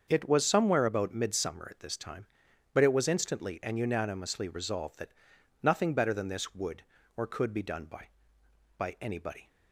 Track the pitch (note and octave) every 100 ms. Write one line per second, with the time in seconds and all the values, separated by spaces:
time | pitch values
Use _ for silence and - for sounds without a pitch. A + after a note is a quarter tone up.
0 | _ D#3 - D3 - G#3 A3 E3 A#2+ G#2+
1 | G2+ A2+ A2+ - E2 D#2+ E2 - - -
2 | - E2 G#2+ _ _ _ _ C3+ C#3 C3+
3 | B2+ F3 - C3+ F#2+ E2 A#2 A2+ A#2+ A#2
4 | G#2+ F#2+ F2+ - F#2+ F2 F2 F#2+ D2+ -
5 | - _ _ - _ _ D3 E3+ F3 C3
6 | A2 G#2 F#2+ F#2+ - F#2+ F2+ D#2 _ _
7 | _ - A2+ - A#2+ G#2 G2 E2 D#2 -
8 | - _ _ _ _ _ _ _ F2+ -
9 | A#2 E2+ E2 - - _ _